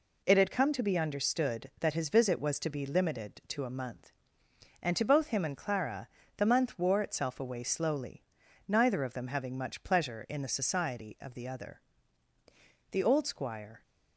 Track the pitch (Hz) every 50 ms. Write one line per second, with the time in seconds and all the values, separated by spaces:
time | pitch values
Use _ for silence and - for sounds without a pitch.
0 | _ _ _ _ _ - 196 190 196 185 - - 262 302 285 - 214 202 185 170
1 | 160 156 143 139 - - - - 156 131 117 113 - - _ _ - 160 - 165
2 | 160 147 - 226 233 202 175 - 139 151 139 - - 156 139 143 139 135 147 180
3 | 185 170 139 123 104 104 - - _ - - - 135 120 127 131 131 123 101 -
4 | - - _ _ _ _ _ _ _ _ _ _ - - _ _ - 175 175 -
5 | 220 214 277 311 302 - 233 202 175 147 139 - - - 202 196 160 123 104 95
6 | 110 _ _ - _ _ _ - 208 214 240 254 262 240 - - 175 180 190 208
7 | 202 - - - 143 131 - - 135 127 127 120 123 - - - 165 160 151 139
8 | 127 - - - _ _ _ _ _ _ _ _ _ - 202 220 240 254 214 156
9 | 135 123 - 127 123 127 135 139 127 127 131 131 131 123 - - _ - 190 175
10 | 151 131 113 110 - - - 143 139 131 - - 131 - - 185 170 143 123 113
11 | 110 107 - _ - 123 117 131 120 127 131 117 - - - _ _ _ _ _
12 | _ _ _ _ _ _ _ _ _ - _ _ - _ _ _ _ _ - 190
13 | - 220 269 311 285 - - - 143 120 113 107 104 101 113 - _ _ _ _
14 | _ _ _